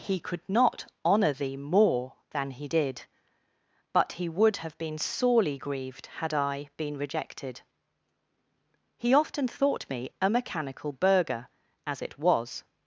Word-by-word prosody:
He 190 -2 -1
could 175 0 -6
not 235 +6 +3
honour 200 -7 +5
thee 135 -1 -4
more 140 - +3 0.2
than 140 -2 -3
he 145 +3 -9
did, 145 -4 0 0.9
but - - +3
he 175 0 -4
would 210 +5 +4
have 160 -4 -9
been 160 -1 -5
sorely 225 - +2
grieved 130 -2 -6
had 160 -1 -3
I 140 0 -1
been 150 -2 -4
rejected. 140 -2 -6 1.3
He 240 +2 +1
often 290 -1 +4
thought 275 +3 0
me 130 -1 -5
a 190 - +4
mechanical 155 - -2
burgher, 170 -5 +2 0.4
as 145 -3 -4
it - - -8
was." 150 -8 +1
155 Hz, 140 wpm, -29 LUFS, 135-195 Hz, 1.3 s, honour